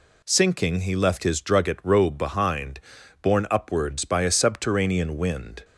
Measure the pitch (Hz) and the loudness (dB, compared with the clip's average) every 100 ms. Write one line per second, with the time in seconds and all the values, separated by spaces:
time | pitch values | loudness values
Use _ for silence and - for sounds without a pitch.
0 | _ _ - - 190 175 90 90 92 95 | _ _ -2 2 2 2 -2 -2 -2 0
1 | 95 85 90 80 - 98 87 80 90 101 | 0 2 -2 -2 2 2 2 -4 2 4
2 | 90 71 73 90 98 76 67 67 - - | 4 0 -6 -2 -2 -2 -8 -14 -20 -20
3 | - _ 98 101 104 110 - 85 73 71 | -20 _ 0 0 2 -2 0 -2 -2 -6
4 | - 90 90 - 117 110 117 101 95 90 | -2 0 0 2 0 0 -2 0 0 0
5 | 82 76 90 71 57 57 - | -2 -2 -4 -4 -10 -18 -20